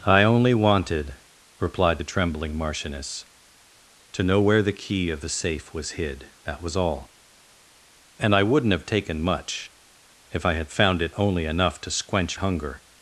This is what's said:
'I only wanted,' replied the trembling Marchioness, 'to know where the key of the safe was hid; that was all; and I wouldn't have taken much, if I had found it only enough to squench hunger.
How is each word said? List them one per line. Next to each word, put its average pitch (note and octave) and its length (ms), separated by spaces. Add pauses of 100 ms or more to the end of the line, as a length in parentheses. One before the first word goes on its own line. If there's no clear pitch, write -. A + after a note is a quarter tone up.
'I G2 200
only A#2+ 320
wanted,' F2+ 580 (460)
replied E2+ 400
the E2+ 80
trembling D#2 520
Marchioness, D2+ 680 (880)
'to G2+ 100
know F#2 180
where G#2 220
the G2+ 80
key F#2+ 380
of D#2 100
the E2 80
safe E2 460
was D2+ 260
hid; C#2+ 280 (180)
that D2+ 180
was F2 140
all; D#2+ 340 (1040)
and A2 160
I G2 100
wouldn't B2 280
have E2+ 140
taken F2 360
much, - 520 (580)
if F2+ 140
I F2+ 80
had D#2+ 180
found F#2 300
it E2 160
only F#2+ 280
enough E2 360
to F2+ 100
squench - 480
hunger. D2+ 480 (200)